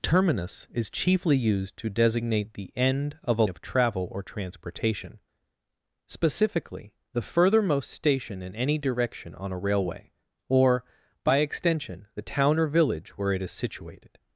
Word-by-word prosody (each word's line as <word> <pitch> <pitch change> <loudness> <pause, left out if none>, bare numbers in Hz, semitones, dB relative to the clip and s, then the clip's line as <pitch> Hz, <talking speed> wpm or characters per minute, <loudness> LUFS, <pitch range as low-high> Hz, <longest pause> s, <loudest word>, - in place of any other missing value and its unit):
Terminus 160 - +2
is 115 -4 -2
chiefly 180 -5 +3
used 100 -6 -1
to 110 - -4
designate 115 -1 +1
the 100 -3 -10
end 135 +4 +1
of 120 -1 0
a - - +7
of 90 - -9
travel 115 -8 +1
or 100 - -5
transportation: 100 +2 -5 0.9
specifically, 165 - -1 0.2
the 120 - 0
furthermost 175 - +3
station 125 -10 -1
in 90 +1 -9
any 135 +7 +1
direction 125 - -2
on 95 0 -7
a 90 - -4
railway, 100 -2 -2 0.4
or 130 -1 +5 0.4
by 135 - +5
extension 150 - -1
the 105 - -6
town 145 +6 +2
or 160 - +3
village 145 - +1
where 100 -1 0
it 95 0 -1
is 95 - -5
situated. - - -7
120 Hz, 145 wpm, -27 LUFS, 100-145 Hz, 0.9 s, a